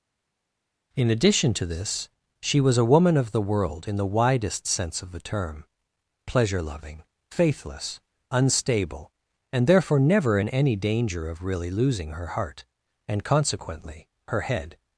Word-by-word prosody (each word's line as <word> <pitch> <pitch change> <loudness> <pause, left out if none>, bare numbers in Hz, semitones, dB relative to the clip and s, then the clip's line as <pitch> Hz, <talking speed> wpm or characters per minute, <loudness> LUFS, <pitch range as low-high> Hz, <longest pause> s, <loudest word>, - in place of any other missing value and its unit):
In 125 -4 +1
addition 120 - +4
to 95 - -3
this, 90 +6 -4 0.3
she 145 - +2
was 135 -3 +4
a 120 - +4
woman 160 +7 +6
of 125 -7 0
the 115 - 0
world 100 -6 -2
in 105 - -5
the 100 -1 -1
widest 115 -1 +1
sense 85 +3 -1
of 90 - -15
the 85 - -11
term; 80 -5 -7 0.6
pleasure 100 -8 0
loving, 75 +1 -13 0.3
faithless, 140 - -2 0.3
unstable, 125 - +1 0.4
and 125 -1 +1
therefore 175 -6 +5
never 135 - +4
in 100 +2 0
any 130 -1 +1
danger 105 -5 -2
of 85 +2 -11
really 90 -2 -5
losing 100 - -1
her 85 +1 -9
heart, - - -7 0.4
and 105 -1 -4
consequently 80 - -2 0.2
her - - -2
head. - - -5
105 Hz, 150 wpm, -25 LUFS, 85-130 Hz, 0.6 s, woman